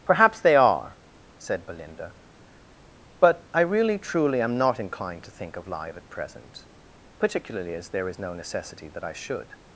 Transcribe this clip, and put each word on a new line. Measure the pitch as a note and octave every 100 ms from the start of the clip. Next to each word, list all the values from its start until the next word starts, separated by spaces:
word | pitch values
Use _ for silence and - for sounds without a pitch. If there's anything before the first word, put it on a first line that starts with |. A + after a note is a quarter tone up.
"Perhaps | - E3 A3 -
they | F3
are," | C#3+ B2 D#2+ - - - - - -
said | - F#2+
Belinda; | - E2+ D#2 D#2+ F2 - - - - - - - - - - -
"but | F3 E3 -
I | D#3+
really | F3 G#3 A3+ G3+
truly | - F3 D3 C3
am | A#2 B2
not | C3 A#2+
inclined | G2 - F#2 F2
to | -
think | - F2 F2+
of | F2
live | E2+ D#2+ E2+
at | -
present; | - D2 - - - - - - - - -
particularly | G#3+ F3 - G#2+ F2
as | E2 F2
there | G2 F#2
is | F2+
no | F#2+
necessity | F2 E2 G2 - F2 D#2
that | D#2+
I | F2
should." | D#2 - B2 - - -